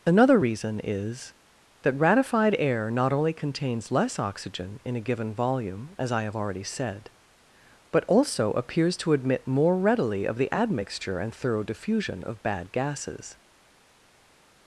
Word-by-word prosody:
Another 235 Hz, +9 st, +8 dB
reason 110 Hz, -, 0 dB
is, 105 Hz, +4 st, -6 dB, 0.5 s
that -, -, +4 dB
ratified 215 Hz, -, +4 dB
air 120 Hz, -7 st, 0 dB
not 125 Hz, +3 st, +1 dB
only 155 Hz, +3 st, +2 dB
contains 135 Hz, -7 st, -5 dB
less 235 Hz, +6 st, +1 dB
oxygen 100 Hz, 0 st, -6 dB
in 125 Hz, -1 st, -4 dB
a 120 Hz, -, -4 dB
given 110 Hz, -1 st, -4 dB
volume, 120 Hz, -, -3 dB
as 125 Hz, -1 st, -2 dB
I 110 Hz, -1 st, +1 dB
have 110 Hz, +1 st, -6 dB
already 100 Hz, -3 st, -5 dB
said, -, -, -6 dB, 0.8 s
but -, -, +3 dB
also -, -, +3 dB
appears 170 Hz, +2 st, +1 dB
to 160 Hz, -, +1 dB
admit 130 Hz, -2 st, +1 dB
more 150 Hz, +8 st, +3 dB
readily 185 Hz, -, +2 dB
of 115 Hz, -, -2 dB
the 135 Hz, 0 st, +1 dB
admixture 100 Hz, -, -2 dB
and 110 Hz, +4 st, -6 dB
thorough 110 Hz, -5 st, -2 dB
diffusion 195 Hz, -, -3 dB
of 110 Hz, +3 st, -10 dB
bad 95 Hz, -4 st, -4 dB
gases. 135 Hz, +2 st, -5 dB
125 Hz, 145 wpm, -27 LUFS, 105-160 Hz, 0.8 s, Another